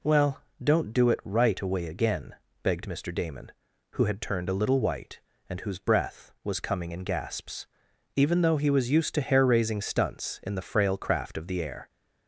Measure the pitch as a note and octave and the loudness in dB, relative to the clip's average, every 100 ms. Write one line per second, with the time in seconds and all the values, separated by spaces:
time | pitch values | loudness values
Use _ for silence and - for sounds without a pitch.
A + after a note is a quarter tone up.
0 | D3+ D3+ C#3+ C#3 _ _ B2+ D#3+ G2+ A#2+ | 4 4 2 -2 _ _ 2 2 2 2
1 | B2 A2+ - G#2 A#2+ F#2 F#2+ F#2+ E2+ E2 | 4 2 0 2 2 2 -2 -2 -4 0
2 | A2 F2 B1 - _ _ F#2+ F2 G2 F2 | 0 0 -6 -18 _ _ -2 -2 -6 -8
3 | - F2 E2+ C2+ A1 _ _ _ _ - | -6 -4 -6 -8 -14 _ _ _ _ -2
4 | G#2+ G#2 - F#2+ F2+ F#2+ G#2 C3+ G2+ C#2 | 0 0 -4 -4 -2 0 2 2 0 -2
5 | - - _ _ _ F2+ G#2+ F#2 - G#2+ | -10 -20 _ _ _ -6 -6 -4 2 2
6 | C2+ - - _ G2+ F#2+ - F#2 E2+ F2 | 2 -10 -20 _ -6 -6 -4 -4 -4 -6
7 | F#2 E2 - - - - - _ _ _ | -4 -4 -4 -12 -12 -14 -16 _ _ _
8 | _ - D3 F3 E3+ D3+ C#3+ C#3 A#2+ D3+ | _ 0 2 4 2 2 2 2 4 2
9 | - - B2+ C3+ C3 A#2 A2 G#2+ - - | 2 -4 2 4 6 4 2 -2 -2 0
10 | E2+ - - - - G2 - A2 G2+ G2 | -2 -4 -12 -10 -6 -6 -2 0 2 0
11 | - D#2+ - - E2+ F2+ D#2 - - _ | 0 -2 -2 -8 -4 -4 -4 -8 -16 _
12 | _ _ | _ _